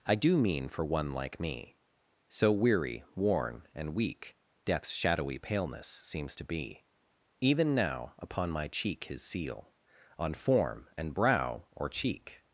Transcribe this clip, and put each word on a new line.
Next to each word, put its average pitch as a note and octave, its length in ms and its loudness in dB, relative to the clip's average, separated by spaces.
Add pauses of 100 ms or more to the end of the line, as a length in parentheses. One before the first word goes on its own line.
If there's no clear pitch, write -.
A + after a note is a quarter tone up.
I G#2 100 6
do D3+ 220 4
mean E2+ 300 2
for - 160 -4
one D2+ 300 0
like C2+ 260 -4
me, C#2 380 -6 (500)
So - 240 4
weary, F#2+ 520 2 (120)
worn, C#2+ 600 0
and D2+ 180 -4
weak, - 440 -4 (280)
Death's - 260 0
shadowy D#2 460 0
paleness F2+ 500 -4
seems - 480 -6
to - 80 -8
be D#2 400 -8 (560)
Even D3 360 2
now, C#2 440 0
upon F2+ 320 -2
my D2+ 160 -2
cheek - 380 -4
his C2 180 -10
seal C2 500 -6 (440)
On D#2+ 160 -2
form, A#1 540 2 (100)
and D#2+ 180 -4
brow D#2+ 580 2
or - 180 -6
cheek. - 540 -6 (100)